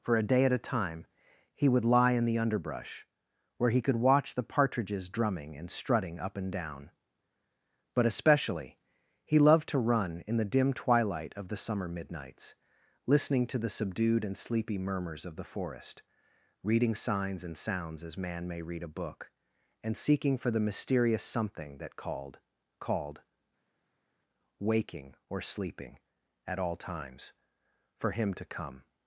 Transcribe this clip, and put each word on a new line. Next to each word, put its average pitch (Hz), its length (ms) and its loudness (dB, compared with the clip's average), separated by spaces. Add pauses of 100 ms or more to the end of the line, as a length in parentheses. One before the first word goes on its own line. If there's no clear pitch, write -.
For 117 160 2
a 110 80 2
day 131 200 4
at 127 80 4
a 123 140 -2
time 85 380 -2 (480)
he 143 160 4
would 123 160 4
lie 123 280 6
in 117 120 2
the 113 140 2
underbrush 82 640 -2 (520)
where 120 120 2
he 117 140 2
could 120 140 2
watch 131 360 4
the - 160 -4
partridges 104 600 0
drumming 92 460 -2
and 80 140 -8
strutting 95 500 0
up 92 180 -4
and 95 140 -4
down. 78 380 -6 (1040)
But 117 140 4
especially 107 720 2 (440)
he - 140 2
loved 151 320 8
to - 80 0
run 107 480 0
in 113 120 0
the 104 140 0
dim 131 220 2
twilight 104 600 0
of 95 140 -8
the 101 80 -4
summer 101 300 -2
midnights, 80 680 -8 (500)
listening 135 420 4
to 120 120 -2
the 113 100 -2
subdued 110 560 0
and 98 100 -4
sleepy 110 440 -2
murmurs 92 440 -4
of 85 120 -8
the 87 80 -8
forest, - 580 -8 (600)
reading 113 320 2
signs 98 480 -2
and 82 120 -6
sounds 82 480 -4
as 82 140 -8
man 87 300 -6
may 85 160 -6
read 82 200 -6
a 78 120 -12
book, 82 360 -8 (520)
and 110 120 -2
seeking 143 400 2
for 123 140 -2
the 113 100 0
mysterious 113 640 2
something 80 540 -4
that 76 180 -10
called, 69 440 -8 (400)
called, 76 420 -4 (1400)
waking 101 580 -2 (120)
or 95 140 -6
sleeping, 82 560 -6 (480)
at 92 120 -4
all 87 180 -2
times, 69 580 -10 (600)
for 101 180 -2
him 101 200 0
to 90 120 -8
come. 65 400 -10 (220)